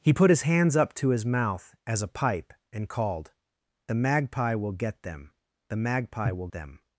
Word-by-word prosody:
He 155 - +6
put 185 +5 +7
his 175 - +6
hands 165 0 +4
up 150 - +3
to 135 -2 +1
his 120 -3 +1
mouth, 120 -6 -2
as 115 -2 -1
a 105 - -4
pipe, - - -3 0.2
and 105 -1 -7
called: 100 -10 -4 0.5
"The 115 - -2
magpie 125 -2 +1
will 105 -1 -3
get 105 +3 -6
them. 75 -5 -12 0.4
The - - -7
magpie 120 -1 -2
will 90 0 -7
them." 75 -4 -13
115 Hz, 190 wpm, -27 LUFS, 100-130 Hz, 0.5 s, put